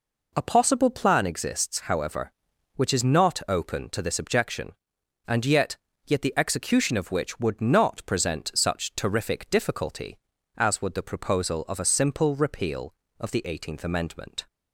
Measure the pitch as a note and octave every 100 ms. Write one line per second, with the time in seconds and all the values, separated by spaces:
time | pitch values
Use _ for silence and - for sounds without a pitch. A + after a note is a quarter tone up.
0 | _ _ _ - - A#3 B3 C4 C4 B3+
1 | A#3 D#3 F#2 D#2+ C#2 - - - - E2+
2 | D2+ - C2 _ _ _ _ - C3 C3
3 | B2+ D#3 F#3 - - F#2 - D2 B1 -
4 | E2+ - D#2+ B2 A#2 - A1 - _ _
5 | _ _ - A#2 B2+ D3 - - _ _
6 | - C#3+ C#3 - - - - B3 - G#2+
7 | F2 F2 C#2 - A2+ G2+ A2 F#3 G#3 -
8 | - F#2 F2 D#2 - - - - - -
9 | G#2 G#2+ - F#2+ - - - - D2+ -
10 | G#1+ - _ _ _ - A2+ - F#2+ F2+
11 | - F#2+ - F#2 F2+ D#2+ - G2 F2 -
12 | C#3 - D#3 C#3 D3 - F2 C2 C2 _
13 | _ _ - B2 - D#2 - D2+ F2 F2
14 | E2 - - - - _ _